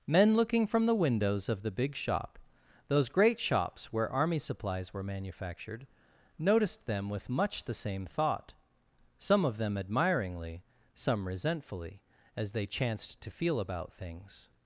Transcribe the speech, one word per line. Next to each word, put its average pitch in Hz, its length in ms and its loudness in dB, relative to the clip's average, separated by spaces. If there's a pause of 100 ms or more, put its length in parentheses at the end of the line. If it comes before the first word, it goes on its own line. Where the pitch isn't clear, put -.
Men 202 280 8
looking 226 320 4
from 226 180 2
the 233 100 4
windows 107 540 2
of 101 120 -2
the 107 100 -2
big 131 240 -2
shop - 440 -4 (520)
those 139 160 4
great 220 320 4
shops - 540 -2
where 110 180 0
army 160 260 0
supplies 92 560 -4
were 98 80 -6
manufactured 98 880 -8 (500)
noticed 208 500 0
them 101 220 -2
with 104 200 -6
much 160 340 -2
the 120 100 -4
same 95 320 -4
thought, - 460 -2 (680)
some 196 280 4
of 120 100 0
them 104 220 0
admiringly, 95 840 -2 (320)
some 107 320 0
resentfully, 92 760 -4 (340)
as 107 160 -4
they 104 140 -2
chanced - 560 -4
to 101 100 -10
feel 165 300 -2
about 90 320 -6
things. 90 560 -12 (160)